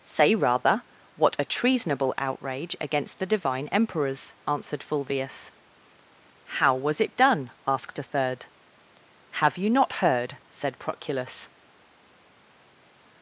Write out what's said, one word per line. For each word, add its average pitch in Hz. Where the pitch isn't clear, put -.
Say 160
rather, 147
what 151
a 147
treasonable 160
outrage 135
against -
the 190
divine 147
emperors!" 151
answered 147
Fulvius." 135
How 139
was 139
it -
done?" 208
asked 135
a 139
third. 127
"Have 151
you 190
not 262
heard," 127
said -
Proculus -